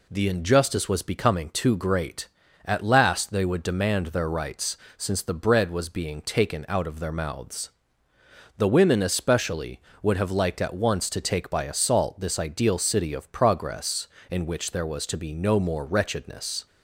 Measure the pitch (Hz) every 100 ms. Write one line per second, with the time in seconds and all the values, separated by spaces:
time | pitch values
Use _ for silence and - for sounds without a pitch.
0 | _ 92 98 90 82 135 135 107 - 95
1 | - 90 123 90 78 - 131 98 92 95
2 | 73 - - _ _ _ - 104 101 131
3 | 107 87 - 101 92 90 87 90 104 101
4 | 87 90 80 80 71 - - - - -
5 | - 98 - 82 107 117 92 87 85 92
6 | 80 76 - - 107 80 78 95 80 80
7 | 82 80 78 65 62 - - _ _ _
8 | _ _ _ - - - 101 135 190 110
9 | 92 - - 123 - 82 62 62 _ -
10 | 104 98 92 95 92 - 95 90 117 98
11 | - 95 - 92 - 80 69 - - 117
12 | 73 - 92 - 80 76 117 90 - 107
13 | 82 69 - - 120 87 76 57 - -
14 | - - - 90 80 82 - 92 80 73
15 | - 85 78 80 98 107 90 78 71 101
16 | 98 82 - - - - - _